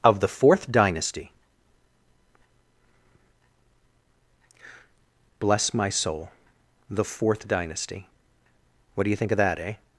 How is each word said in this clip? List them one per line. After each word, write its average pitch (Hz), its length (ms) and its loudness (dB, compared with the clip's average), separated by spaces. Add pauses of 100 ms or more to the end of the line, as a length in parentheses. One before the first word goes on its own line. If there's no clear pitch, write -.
"Of 104 160 6
the 95 80 2
Fourth 151 440 2
Dynasty!" 92 600 0 (4000)
"Bless 104 340 0
my 101 160 0
soul! 80 400 -6 (600)
The 110 140 -2
Fourth - 420 -2
Dynasty!" 92 600 -6 (880)
"What 98 100 -2
do 104 60 0
you 101 60 0
think 107 160 -2
of 101 60 2
that 92 200 2
eh?" 90 160 -8 (240)